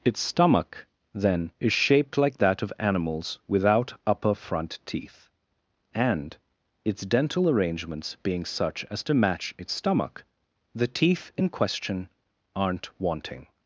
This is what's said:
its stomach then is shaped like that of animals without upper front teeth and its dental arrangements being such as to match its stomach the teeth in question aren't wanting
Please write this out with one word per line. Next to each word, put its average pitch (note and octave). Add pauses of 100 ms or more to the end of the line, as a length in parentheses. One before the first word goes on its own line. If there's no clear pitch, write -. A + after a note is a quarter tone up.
its A#2
stomach - (260)
then F#2
is A#2+
shaped -
like C#3+
that F#2+
of G2+
animals E2+
without G#2 (140)
upper G#2
front E2+
teeth - (640)
and G#2 (480)
its G#2
dental D3
arrangements E2+
being F2+
such -
as G#2
to D#3
match G2
its F2+
stomach C3+ (500)
the A#2+
teeth E3+
in F#3
question F#2+ (460)
aren't F#2+ (100)
wanting F2 (200)